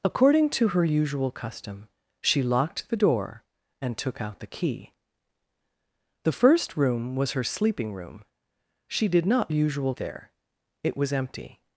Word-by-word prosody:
According 285 - +5
to 230 -2 +3
her 180 -2 +2
usual 150 -4 +1
custom, 110 -4 -10 0.4
she 140 - +4
locked 125 +4 -1
the 230 - -1
door 130 - +1 0.4
and 125 -3 -4
took 130 +2 -5
out 105 -3 -7
the - - -12
key. - - -5 1.3
The 160 - +2
first 270 - +5
room 125 -3 0
was 135 0 0
her 130 -3 -1
sleeping 125 - -1
room. 90 -3 -12 0.6
She 220 - 0
did 175 -2 +2
not 235 -7 +2
usual 150 -3 0
there; - - -9 0.5
it - - -2
was 140 0 -1
empty. 130 -2 -5
140 Hz, 150 wpm, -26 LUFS, 125-180 Hz, 1.3 s, According